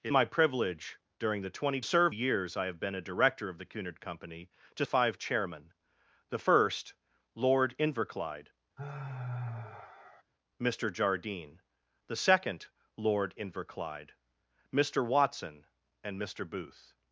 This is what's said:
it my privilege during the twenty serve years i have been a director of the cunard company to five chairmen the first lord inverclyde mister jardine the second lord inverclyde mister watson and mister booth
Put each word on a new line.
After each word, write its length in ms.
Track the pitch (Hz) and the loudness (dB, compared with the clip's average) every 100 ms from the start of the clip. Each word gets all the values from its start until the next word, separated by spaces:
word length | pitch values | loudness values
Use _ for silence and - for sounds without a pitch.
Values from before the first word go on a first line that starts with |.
it 100 | 113 | 4
my 120 | 135 | 4
privilege 760 | 117 - 160 127 101 82 - - _ _ | 4 4 4 4 0 -2 -10 -14 _ _
during 240 | 110 104 | 0 0
the 80 | 95 | -2
twenty 300 | - 143 135 | -2 -2 0
serve 320 | - 170 175 | 2 4 4
years 480 | 104 127 107 90 101 | 2 0 2 0 -2
i 100 | 92 | -4
have 120 | 85 | -2
been 160 | 101 | -4
a 60 | 95 | -4
director 480 | 92 92 131 - 101 | -4 2 2 2 -8
of 100 | 85 | -8
the 60 | |
cunard 360 | 90 110 92 82 | -10 -8 -8 -8
company 500 | 95 85 85 82 85 _ - - | -10 -10 -10 -12 -14 _ -20 -6
to 100 | |
five 360 | 113 131 120 104 | 0 2 2 0
chairmen 540 | - 120 95 78 80 _ _ _ _ _ _ | -2 0 0 -6 -14 _ _ _ _ _ _
the 80 | 117 | -2
first 560 | - 160 101 - - - _ _ _ | 4 6 6 0 -10 -20 _ _ _
lord 400 | 113 127 131 127 120 | 0 4 4 2 2
inverclyde 720 | 156 120 104 101 82 73 - _ _ - 143 143 135 131 123 123 120 117 113 - - - - - _ _ _ _ | 0 0 -4 -4 -6 -8 -14 _ _ -14 -12 -10 -10 -8 -6 -6 -6 -8 -10 -14 -18 -20 -20 -20 _ _ _ _
mister 320 | 123 - 110 | -2 0 -4
jardine 680 | 85 101 95 104 95 76 78 _ _ _ _ _ | 2 2 2 -2 -8 -10 -18 _ _ _ _ _
the 100 | 113 | -2
second 500 | - 185 117 87 - _ _ - | 4 4 4 -6 -12 _ _ -2
lord 360 | 110 104 98 - | 2 2 0 -4
inverclyde 720 | 101 92 85 - 82 73 73 _ _ _ _ _ _ | -8 -6 -8 -8 -8 -8 -14 _ _ _ _ _ _
mister 320 | 135 139 143 | 0 0 0
watson 600 | 120 139 139 - 85 73 _ _ _ _ | 2 4 2 0 -12 -12 _ _ _ _
and 160 | 104 95 | -8 -6
mister 240 | 101 - | -6 -6
booth 500 | 87 95 82 - - _ _ | -6 -6 -8 -14 -20 _ _